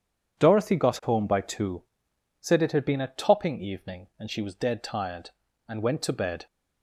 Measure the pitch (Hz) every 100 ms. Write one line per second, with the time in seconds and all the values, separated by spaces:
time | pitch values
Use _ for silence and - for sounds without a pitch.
0 | _ _ _ _ 151 208 - 170 127 -
1 | - 113 104 98 - - 101 87 _ _
2 | _ _ _ _ - 165 160 151 131 139
3 | 135 - - 208 175 117 101 95 - 92
4 | 95 _ 110 - 101 - 123 113 - 110
5 | 95 87 - _ _ _ - 110 113 151
6 | - 131 95 85 - _ _ _